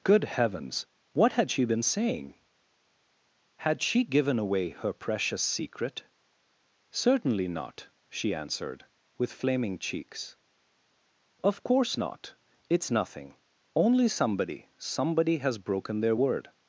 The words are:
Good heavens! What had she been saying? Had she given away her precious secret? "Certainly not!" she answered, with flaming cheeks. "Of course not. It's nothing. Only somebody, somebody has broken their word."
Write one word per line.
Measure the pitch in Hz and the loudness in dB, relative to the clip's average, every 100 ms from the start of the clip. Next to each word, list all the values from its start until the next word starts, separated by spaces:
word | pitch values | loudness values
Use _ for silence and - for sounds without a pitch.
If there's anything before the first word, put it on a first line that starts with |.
Good | - 202 | 6 4
heavens! | 143 - 117 90 67 - - _ _ | 4 0 0 0 -6 -8 -10 _ _
What | 139 233 | 2 2
had | - 156 | 4 0
she | - | 2
been | 120 113 | 2 2
saying? | 113 202 233 90 69 - _ _ _ _ _ _ _ _ _ _ _ _ | 0 0 -2 -2 -8 -16 _ _ _ _ _ _ _ _ _ _ _ _
Had | 156 151 | -2 -2
she | - 240 220 | 0 0 2
given | 135 139 120 | 2 2 0
away | 101 98 87 | 2 0 0
her | - 107 | -4 -6
precious | - - 107 - 95 | -4 -4 -2 -2 -4
secret? | - - 160 - 123 - - _ _ _ _ _ _ _ _ | -4 -4 -6 -6 -6 -6 -18 _ _ _ _ _ _ _ _
"Certainly | - 240 262 143 104 92 | 0 2 4 2 0 0
not!" | 85 62 - - _ _ | -4 -6 -12 -20 _ _
she | - 107 | -4 -2
answered, | 82 73 - 71 65 - _ _ - | -2 -4 -6 -6 -10 -16 _ _ -6
with | 123 | -6
flaming | - 131 131 110 90 | -2 -2 0 -2 -4
cheeks. | - 82 - - - - _ _ _ _ _ _ _ _ _ _ | -6 -8 -8 -12 -14 -16 _ _ _ _ _ _ _ _ _ _
"Of | 202 - | -2 -2
course | - 254 247 - | 2 2 2 -2
not. | 85 - - - _ _ _ | -4 -6 -18 -20 _ _ _
It's | 170 - | -2 2
nothing. | 117 90 73 69 - _ _ _ | 0 0 -8 -14 -20 _ _ _
Only | 156 208 254 240 | 2 4 4 2
somebody, | - 120 98 87 76 - _ | 2 0 0 -2 -6 -12 _
somebody | - - 143 160 165 160 | -8 -2 0 2 2 2
has | 131 110 | -2 -4
broken | 95 95 - 107 | -2 -2 -2 0
their | 113 | 2
word." | 113 135 85 - _ | 2 2 0 -6 _